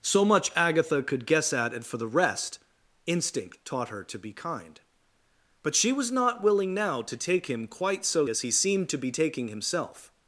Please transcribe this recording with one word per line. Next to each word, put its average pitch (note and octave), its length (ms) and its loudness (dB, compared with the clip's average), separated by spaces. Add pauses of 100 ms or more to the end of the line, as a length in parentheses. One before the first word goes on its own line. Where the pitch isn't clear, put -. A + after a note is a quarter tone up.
So G3 240 4
much G#3 300 4
Agatha D#3+ 480 2
could B2+ 220 -2
guess D#3 280 2
at, A#2+ 200 0
and A#2+ 120 -10
for - 120 -8
the A2+ 100 -4
rest, B2+ 520 0 (460)
instinct - 600 -4
taught B2 240 -4
her G#2 140 -10
to - 140 -12
be G2+ 160 -12
kind. F#2 460 -10 (840)
But D3+ 120 0
she A#3 160 4
was C4 200 0
not B3 300 2
willing G3+ 320 4
now F#3 300 0
to - 120 -8
take F3 320 0
him A2+ 200 -4
quite F#3+ 360 -2
so D#3 260 2
as A2+ 140 -2
he B2 80 -4
seemed F#3+ 400 2
to C#3+ 80 -2
be B2+ 120 -2
taking C3+ 400 0
himself. G#2+ 640 -6 (160)